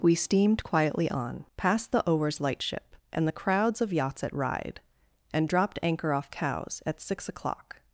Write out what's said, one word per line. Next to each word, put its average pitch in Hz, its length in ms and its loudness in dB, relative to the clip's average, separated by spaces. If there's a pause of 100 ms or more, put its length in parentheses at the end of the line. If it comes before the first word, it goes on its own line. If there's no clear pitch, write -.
We 170 140 6
steamed 208 480 4
quietly 156 480 2
on, 127 340 -4 (120)
past 202 340 0
the - 160 2
'Owers' 151 340 2
lightship, - 540 -4 (180)
and 160 140 2
the 156 60 2
crowds 214 500 0
of 208 100 0
yachts 139 320 -2
at - 100 -4
Ryde, - 460 -4 (540)
and 156 140 2
dropped 180 360 0
anchor 160 300 0
off 143 180 -4
Cowes - 540 -6
at 156 160 -4
six - 260 -6
o'clock. - 540 -8 (120)